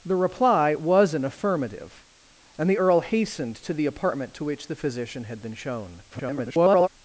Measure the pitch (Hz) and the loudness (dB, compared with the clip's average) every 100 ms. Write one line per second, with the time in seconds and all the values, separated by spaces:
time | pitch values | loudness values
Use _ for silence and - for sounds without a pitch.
0 | 170 185 185 - 254 190 151 151 160 185 | -2 0 0 2 4 4 2 0 4 4
1 | 196 151 135 - 202 170 120 101 78 - | 4 2 -4 -4 -2 -2 -4 -8 -16 -20
2 | _ _ _ _ _ - 170 190 185 170 | _ _ _ _ _ -2 0 4 4 4
3 | - 226 214 - 120 110 - 156 147 - | 2 -2 -2 -4 -8 -8 -8 -2 -2 -2
4 | 185 139 127 - 147 143 - 156 147 123 | -4 -2 -8 -8 -6 -6 -8 -6 -4 -4
5 | 120 131 110 113 113 110 143 120 95 87 | -8 -10 -12 -10 -10 -10 -8 -8 -10 -16
6 | - - 127 139 120 165 175 190 180 _ | -16 -10 -8 -6 -2 2 4 6 4 _